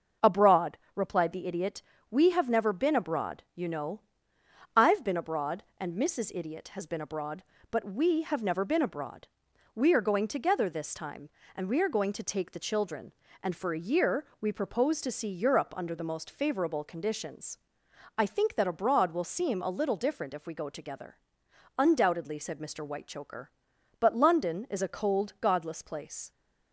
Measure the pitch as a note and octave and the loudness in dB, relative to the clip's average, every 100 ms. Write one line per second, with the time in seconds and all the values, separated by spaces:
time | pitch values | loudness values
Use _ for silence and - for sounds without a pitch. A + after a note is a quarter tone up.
0 | _ _ A3 F3+ G3+ F3 E3 - _ - | _ _ 4 8 8 8 4 -8 _ -4
1 | F#3+ F#3+ E3+ F3+ F3+ E3+ F#3+ - _ _ | 0 2 2 0 -4 -2 -4 -6 _ _
2 | _ A#3+ F4 F4 B3+ A3+ G#3+ F3+ C#4+ C#4+ | _ 6 6 6 2 2 2 2 2 2
3 | E3 D#3 G2+ D2+ _ - F3 D#3+ D3 G#3+ | 0 -2 -2 -8 _ -8 -6 -4 -6 -8
4 | _ _ _ _ _ - - A3+ B3+ G4+ | _ _ _ _ _ -20 0 6 6 4
5 | G3+ F3 D#3+ D#3+ C#3+ F#3 _ _ F3+ E3+ | 0 -2 -2 -2 -2 -4 _ _ -6 -2
6 | C4+ - G#3+ - D#3 D#3 - - D#3 D#3+ | -2 -2 -6 -6 -8 -12 -12 -14 -8 -8
7 | D3+ D#3 D3 E3 _ _ _ A3+ - G3 | -6 -6 -6 -10 _ _ _ -4 -2 0
8 | E4+ D#4+ D#4 C#4+ G#3 F3 G3 D#4+ A#3+ C#3+ | 2 2 0 -2 0 0 0 2 0 -2
9 | C3+ - - _ _ _ _ - C#4+ D4+ | -10 -12 -20 _ _ _ _ 2 4 4
10 | G#3+ G3+ G#3+ C#4 D4 G4 G3 D3+ C#3+ - | 4 0 0 -2 0 2 0 -2 -8 -8
11 | D#3 - C#3+ _ - - F#3+ C4+ F#4+ A3+ | -10 -10 -16 _ -16 -8 -2 0 0 0
12 | G3 G3+ G3 G3 F3 E3+ - G#3+ G3+ C#3+ | -2 -4 -6 -4 -6 -8 -2 -2 -2 -6
13 | G2+ _ _ - F#3+ E3 F3+ D#3+ F3 D#4+ | -12 _ _ -8 -6 -4 -4 -4 0 2
14 | A#3+ A#3+ - _ G#3+ - G3 - C#4 D#4+ | 2 0 -6 _ -6 -4 -4 0 0 0
15 | C4 - G#3+ F3+ A#3 B3 - - E3+ E3 | -4 -6 -8 -2 2 2 0 -6 -6 -6
16 | E3 D#3+ - - D4 G3+ E3 D3+ D3+ E3 | -6 -6 -10 -4 -4 -2 -2 -4 -6 -6
17 | G3+ A3 D3+ B2+ - - _ _ _ - | -6 -6 -10 -14 -16 -18 _ _ _ -20
18 | - - G#3 - G#4+ - F#3 D#3+ G#3 C#4 | -10 -2 -2 0 0 2 -2 0 2 2
19 | F3+ E3 E3+ - F4 F#3+ F3+ F#3 D4 F#3+ | 2 -2 -6 -2 -2 0 -2 -2 -2 0
20 | C4 - C#3+ D3 - D#3+ D3 - D3 C#3 | -2 -4 -10 -8 -10 -8 -8 -8 -12 -12
21 | - - _ _ _ _ _ - D4 C#4 | -14 -20 _ _ _ _ _ 2 4 6
22 | F#3+ E3+ D3+ D3+ - C3 D3+ - D3 C#3+ | 4 2 -4 -8 -8 -8 -10 -10 -8 -8
23 | - D3+ D3 A#2 C3 _ _ _ _ _ | -10 -12 -10 -12 -14 _ _ _ _ _
24 | A#3 A3+ D4+ E4+ F#3 E3 A#3+ F#3+ E3+ - | 2 6 4 4 2 -4 -6 -4 -6 -2
25 | G#3 G3 G3+ _ A3 F3+ D#3+ - - D#3 | 0 0 -2 _ 0 0 -2 -12 -10 -10
26 | C#3+ - - _ _ _ _ | -10 -14 -16 _ _ _ _